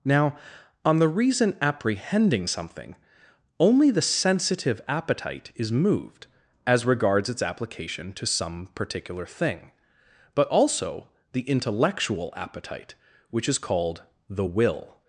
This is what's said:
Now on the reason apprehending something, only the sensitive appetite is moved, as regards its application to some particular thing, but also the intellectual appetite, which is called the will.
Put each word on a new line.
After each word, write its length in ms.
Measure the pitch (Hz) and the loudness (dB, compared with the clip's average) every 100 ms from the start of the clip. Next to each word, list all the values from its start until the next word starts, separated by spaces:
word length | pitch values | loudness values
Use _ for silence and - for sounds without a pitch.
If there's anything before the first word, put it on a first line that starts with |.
Now 340 | 135 143 147 143 - - _ _ | 2 2 2 -2 -20 -20 _ _
on 160 | 156 160 | 2 4
the 80 | 160 | 4
reason 500 | 170 254 247 214 - | 4 0 2 0 2
apprehending 840 | 143 143 113 101 - 208 214 113 | -2 0 -2 -2 -2 2 4 2
something, 500 | 87 - 82 - 57 - _ _ _ _ _ _ | 0 -6 -8 -12 -16 -20 _ _ _ _ _ _
only 320 | 180 254 294 | 4 6 6
the 100 | 190 | 4
sensitive 800 | - - 190 190 - 185 139 104 - | 0 0 2 2 0 -2 -2 -2 -4
appetite 640 | 147 - - - 69 - | -6 -2 -4 -4 -10 -12
is 180 | - 110 | -6 -2
moved, 540 | 120 196 120 53 _ - _ _ _ | 2 2 2 -2 _ -20 _ _ _
as 200 | - 123 | 2 2
regards 440 | 117 120 104 101 101 | 4 2 4 2 0
its 140 | 120 | -4
application 720 | 87 85 117 - 82 - 90 | -4 -4 -10 -10 -12 -10 -12
to 120 | 95 | -8
some 420 | - - 85 85 90 | -6 -4 -4 -8 -12
particular 580 | - 104 92 - 90 | -10 -8 -8 -8 -10
thing, 480 | 87 - 160 87 - _ _ _ _ _ _ | -10 -4 -4 -4 -14 _ _ _ _ _ _
but 120 | - 143 | -2 2
also 640 | 170 285 - 87 80 - _ _ | 4 2 0 -6 -8 -14 _ _
the 80 | 127 | -8
intellectual 920 | 123 131 120 104 160 196 - 92 85 - | -2 -2 0 0 0 0 -4 -4 -4 -8
appetite, 580 | 87 - - 67 - - _ _ _ | -10 -12 -12 -14 -14 -20 _ _ _
which 180 | 113 113 | -4 -2
is 100 | 135 | -4
called 440 | - 92 85 82 - _ _ | -2 -2 -2 -6 -16 _ _
the 160 | 101 | -4
will. 540 | 95 92 117 76 - _ | -2 2 2 0 -10 _